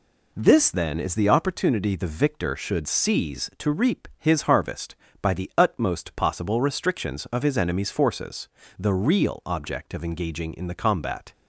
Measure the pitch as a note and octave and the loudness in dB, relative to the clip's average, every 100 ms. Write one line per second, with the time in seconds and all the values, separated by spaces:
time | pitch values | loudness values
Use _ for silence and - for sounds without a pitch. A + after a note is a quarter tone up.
0 | _ _ _ - A#2+ D4+ - F#2 D#2+ D#2 | _ _ _ 2 6 6 4 0 0 -2
1 | F#2 G#2+ G2+ C#3 F#3+ - F3 A2+ G2+ F#2 | -2 2 4 4 2 0 0 2 0 -2
2 | F2 D#2 D3 _ D#2 C#2 - F2+ D2+ - | -4 0 0 _ -6 -4 -2 -2 -2 -2
3 | - G3+ D#2+ B1+ - _ D3+ D3+ B3 - | 0 0 -2 -6 -10 _ -4 0 0 -2
4 | - - D#3 D#3+ - B2 D#2 - - - | -10 -2 2 2 4 2 2 -8 -12 -16
5 | _ _ G2 F#2 F#2+ - F3+ - A2 E2+ | _ _ -2 0 0 4 2 2 -2 -2
6 | - - E2+ - F#2+ A#2 C#3 - F3 F3 | -6 -2 -2 -2 -2 0 0 -2 -4 -4
7 | D2+ C2+ - B2 C#3+ C3 F2 F#2 G2+ - | -8 -8 -6 -2 0 0 0 0 -2 2
8 | C3+ - - - - _ - - G2+ F#2+ | 0 0 -10 -12 -16 _ -20 -4 0 2
9 | A2+ G3+ A2 - - E2+ D2 B1+ - E2 | 2 2 2 -2 -6 -6 -4 -8 -8 -8
10 | E2+ D#2+ E2+ D#2 D#2+ - F2 E2+ A2+ G#2 | -6 -4 -6 -6 -8 -6 -8 -2 -2 0
11 | C#2+ A1 - _ | -4 -8 -12 _